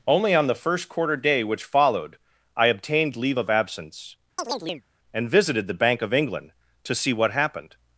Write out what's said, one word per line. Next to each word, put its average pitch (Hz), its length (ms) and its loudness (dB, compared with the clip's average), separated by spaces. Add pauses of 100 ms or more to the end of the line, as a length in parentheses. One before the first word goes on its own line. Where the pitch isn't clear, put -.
Only 185 260 4
on 151 140 4
the 120 80 0
first 175 340 -4
quarter 160 260 -2
day 135 280 2
which 107 200 -4
followed, 110 540 0 (400)
I 117 100 4
obtained 143 480 0
leave 127 240 -2
of 107 120 -2
absence, 101 680 -4 (960)
and 117 140 -2
visited 139 380 2
the 95 80 -6
Bank 117 280 2
of 104 100 -2
England, 101 400 -2 (320)
to 123 100 -4
see - 180 -2
what 110 180 2
happened. 117 460 -6 (200)